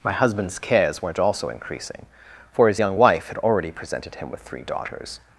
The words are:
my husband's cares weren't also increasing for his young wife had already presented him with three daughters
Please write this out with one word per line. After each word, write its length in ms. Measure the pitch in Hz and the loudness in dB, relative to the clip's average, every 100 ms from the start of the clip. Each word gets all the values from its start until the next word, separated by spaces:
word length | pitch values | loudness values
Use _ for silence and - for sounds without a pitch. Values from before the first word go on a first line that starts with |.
my 80 | 107 | -2
husband's 460 | 95 123 104 95 - | 2 2 2 -4 -8
cares 460 | - 113 82 76 | 2 4 4 0
weren't 180 | 87 82 | -4 0
also 300 | 95 98 64 | 0 0 -6
increasing 560 | 58 - 67 - - - _ - - - | -8 -10 -10 -12 -16 -18 _ -20 -20 -8
for 160 | - 113 | 4 4
his 120 | 101 | 6
young 220 | 104 98 | 0 6
wife 300 | 120 85 - | 6 6 -4
had 100 | - | -2
already 340 | 113 104 82 | 2 2 0
presented 440 | - 85 65 - | -10 -8 -8 -8
him 140 | - 65 | -12 -10
with 120 | - | -12
three 220 | - 62 | -12 -12
daughters 560 | 62 - 60 - - - _ | -6 -6 -6 -10 -12 -16 _